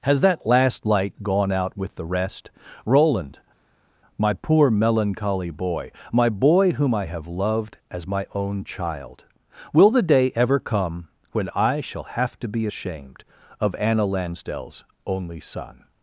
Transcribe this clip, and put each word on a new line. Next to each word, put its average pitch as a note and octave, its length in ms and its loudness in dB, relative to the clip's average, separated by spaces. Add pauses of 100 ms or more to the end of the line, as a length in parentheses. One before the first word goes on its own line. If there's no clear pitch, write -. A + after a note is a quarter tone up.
Has C#3 180 2
that F#3 260 2
last B2+ 360 2
light G2+ 380 0
gone G2 300 0
out F#2 260 -2
with F#2+ 160 -6
the E2 120 -8
rest, F2+ 440 -6 (380)
Roland, A#2+ 500 2 (800)
my G#2 140 2
poor D3+ 360 2
melancholy G#2 800 0
boy, E2 440 -6 (180)
my A#2+ 180 2
boy D3+ 440 4
whom B2+ 200 0
I G#2 120 -2
have E2 240 -8
loved G#2+ 480 -4 (120)
as F2 180 -8
my G2 280 -4
own G2+ 300 -4
child? D2 580 -8 (500)
will F#3+ 180 8
the A#3+ 120 2
day C3 320 4
ever B2 240 2
come F2 480 -2 (240)
when G2 240 -2
I A#2+ 240 2
shall - 240 -8
have - 380 -4
to A#2 80 -4
be A2 180 -2
ashamed D2+ 600 -8 (360)
of G2+ 140 0
Anna A2 320 2
Lansdell's F2 760 -6 (200)
only F2 360 -4
son?" - 440 -12 (180)